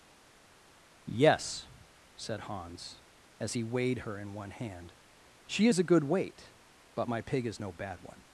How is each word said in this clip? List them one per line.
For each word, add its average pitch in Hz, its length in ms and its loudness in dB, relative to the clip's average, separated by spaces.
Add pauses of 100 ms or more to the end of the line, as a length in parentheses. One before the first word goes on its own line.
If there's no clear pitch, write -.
(1120)
"Yes," - 580 4 (480)
said - 240 -6
Hans, 87 600 -10 (400)
as 113 140 -4
he 120 100 0
weighed 123 360 0
her 104 200 -8
in 101 140 -10
one 101 180 -10
hand, 90 420 -10 (520)
"she 214 240 4
is 214 100 6
a 185 60 4
good 165 220 6
weight, 147 460 -2 (440)
but 110 120 0
my 117 140 0
pig 131 240 -2
is 107 140 -4
no 101 120 -6
bad 92 300 -10
one." - 220 -18 (100)